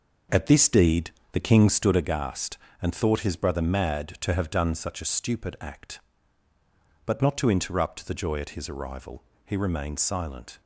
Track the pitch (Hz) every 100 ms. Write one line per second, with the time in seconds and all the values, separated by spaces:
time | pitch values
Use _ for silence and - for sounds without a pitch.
0 | _ _ _ 95 - 147 - 113 85 82
1 | 82 _ _ 92 - 110 104 - 104 90
2 | 76 78 67 - - - - _ 85 -
3 | 110 110 107 80 92 85 82 98 87 76
4 | 73 - - 87 80 92 82 80 85 -
5 | 80 - - 117 95 76 76 67 - -
6 | _ _ _ _ _ _ _ _ _ _
7 | - 107 135 - 127 95 - 90 82 -
8 | - 78 87 76 73 - 76 69 67 65
9 | - 65 _ _ _ 98 98 80 73 73
10 | - 92 80 64 58 -